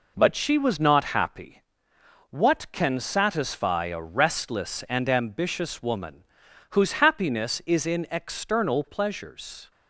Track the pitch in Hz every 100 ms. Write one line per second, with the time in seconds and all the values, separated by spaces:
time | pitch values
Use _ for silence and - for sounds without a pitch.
0 | _ - - - - 294 269 160 151 147
1 | - 110 87 - - - _ _ _ _
2 | _ _ _ 135 226 311 - - 156 127
3 | - 196 208 165 135 - 95 85 87 85
4 | 80 98 160 - - 110 85 - - 123
5 | 127 127 117 101 180 - 165 - 117 107
6 | 82 71 _ _ - - _ 202 196 -
7 | 302 - 175 113 113 - - 165 165 170
8 | 165 170 - - - 226 190 127 143 -
9 | 208 196 76 - - - - _